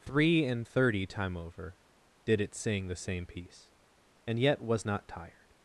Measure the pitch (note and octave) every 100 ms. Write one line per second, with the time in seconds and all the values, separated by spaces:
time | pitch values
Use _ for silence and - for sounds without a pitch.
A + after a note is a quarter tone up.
0 | - C#3 D#3 E3 C3+ A#2+ A#2 C3 B2+ G2+
1 | F#2+ - F#2+ F2 E2 F#2 F2+ - _ _
2 | _ _ - G#2+ G2+ - A#2 G2+ F#2 F2
3 | - F#2 F2+ F2 F2 - - _ _ _
4 | _ _ - A#2 C#3 C#3+ A2+ A2+ G#2+ G2+
5 | - - E2 - _ _